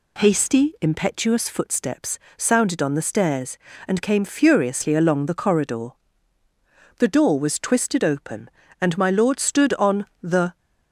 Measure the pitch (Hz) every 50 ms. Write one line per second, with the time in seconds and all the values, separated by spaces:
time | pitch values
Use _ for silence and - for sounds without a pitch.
0 | _ _ _ - 214 208 190 - - - - 262 277 302 - _ - 156 156 -
1 | - - - - - 226 233 233 - - - - - _ - - - 135 - _
2 | - - - - _ - _ - - - 233 226 196 170 175 165 147 139 143 151
3 | - - - 220 190 160 143 131 127 - - _ _ - - - - - 190 180
4 | - 208 214 208 202 - - - - 320 311 208 135 123 127 - - 156 151 156
5 | 165 160 151 143 143 151 170 - - 214 175 160 143 - 123 113 113 120 - _
6 | _ _ _ _ _ _ _ _ _ _ _ _ _ _ _ _ - _ _ _
7 | 240 208 - 294 311 233 156 131 147 151 - - - - 247 247 - - - 269
8 | 208 160 143 139 _ - 113 107 113 - _ _ _ _ - _ 185 180 165 196
9 | 190 185 190 196 226 254 277 - - - _ 285 285 262 - - 208 202 196 202
10 | 202 _ _ _ - 170 170 185 175 175 - _ _ _ _ _ _ _